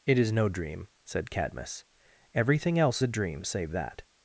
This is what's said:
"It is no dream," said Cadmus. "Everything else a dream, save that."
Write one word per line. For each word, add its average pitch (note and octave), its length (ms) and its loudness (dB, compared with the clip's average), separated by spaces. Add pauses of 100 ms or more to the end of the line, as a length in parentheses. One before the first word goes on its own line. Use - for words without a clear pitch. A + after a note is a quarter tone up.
"It C3+ 100 6
is A2+ 140 4
no A2 180 4
dream," F2 380 -6 (180)
said - 240 -4
Cadmus. - 560 -6 (480)
"Everything D3+ 460 2
else C3+ 240 4
a B2+ 60 2
dream, F#2+ 340 -4
save E2+ 280 -4
that." D#2+ 320 -6 (220)